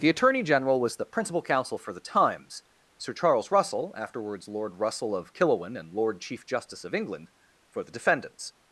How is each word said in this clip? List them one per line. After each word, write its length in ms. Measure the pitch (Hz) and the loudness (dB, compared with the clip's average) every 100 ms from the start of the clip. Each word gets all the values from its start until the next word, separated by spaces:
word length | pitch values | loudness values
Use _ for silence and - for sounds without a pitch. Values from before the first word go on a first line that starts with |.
The 80 | 151 | 4
Attorney 320 | 160 262 262 | 6 4 4
General 400 | 170 139 131 131 | 2 2 4 2
was 140 | 120 | 2
the 100 | - | -2
principal 380 | - - 208 170 | -6 -4 -2 -4
counsel 340 | - 135 123 107 | 0 0 0 -8
for 160 | - | -8
The 60 | 90 | -12
Times, 640 | - 202 143 85 - - _ _ _ _ | -2 4 4 2 -12 -18 _ _ _ _
Sir 160 | - | -12
Charles 400 | 117 170 123 - | 0 4 4 4
Russell, 400 | 196 - 107 156 107 | 2 2 -4 -6 -8
afterwards 500 | 107 123 104 101 98 | -8 -6 -8 -8 -8
Lord 280 | 104 107 90 | -6 -6 -2
Russell 380 | 107 - 113 | -2 -2 -4
of 220 | 98 85 | -4 -6
Killowen 420 | - 170 110 85 87 | 0 2 2 0 -10
and 160 | 80 | -8
Lord 280 | 95 110 92 | 0 0 -2
Chief 260 | - 120 - | -10 -12 -4
Justice 380 | 123 - 98 | -6 -6 -14
of 100 | 87 | -6
England, 380 | 180 147 80 85 _ _ _ _ | -6 -4 -10 -14 _ _ _ _
for 100 | 107 | -10
the 80 | 90 | -8
defendants. 640 | 120 - 151 - - - _ _ | -2 2 2 -2 -14 -16 _ _